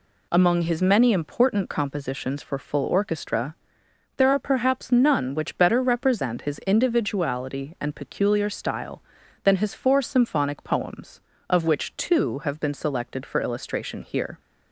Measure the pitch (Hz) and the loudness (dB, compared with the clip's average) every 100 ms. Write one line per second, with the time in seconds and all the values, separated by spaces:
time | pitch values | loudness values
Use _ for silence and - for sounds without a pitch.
0 | _ _ _ 180 180 175 165 165 185 208 | _ _ _ 4 4 2 0 0 4 4
1 | 247 190 156 - 247 208 - - 143 147 | 4 2 -2 -4 -2 -2 -4 -4 -4 -4
2 | 139 135 127 143 - 139 - 147 135 180 | -6 -6 -6 -6 -6 -8 -4 -2 0 0
3 | 208 160 - 113 135 - _ _ _ _ | -2 -6 -4 -4 -4 -8 _ _ _ _
4 | _ - 262 277 - 262 247 262 - 247 | _ 0 2 2 0 0 2 -2 2 4
5 | 285 220 127 143 156 - 175 233 254 247 | 4 2 0 -4 -4 2 4 4 0 0
6 | 269 226 123 113 - 143 - 214 247 233 | 0 0 -2 -4 -6 -6 0 2 2 0
7 | 214 202 151 123 131 139 139 - 147 - | -2 -2 -2 -2 -4 -6 -8 -6 -6 -6
8 | - - 202 208 202 - - 117 135 - | -12 -2 0 2 -2 -4 -4 -4 -8 -12
9 | _ _ _ _ 196 190 208 - 262 277 | _ _ _ _ 2 2 0 0 2 2
10 | 262 254 240 156 143 147 - 139 - - | 2 0 2 0 -2 -4 -2 -2 -2 -10
11 | - - _ _ _ 180 165 147 - - | -16 -20 _ _ _ 2 2 0 -2 -10
12 | - 339 131 123 151 147 147 143 151 135 | 0 2 2 -2 -4 -2 -4 -2 -2 -2
13 | 123 135 - 127 123 123 - 104 - - | -4 -8 -4 -4 -2 -6 -4 -6 -6 -12
14 | - 135 - 165 _ _ _ | -6 -6 -6 -10 _ _ _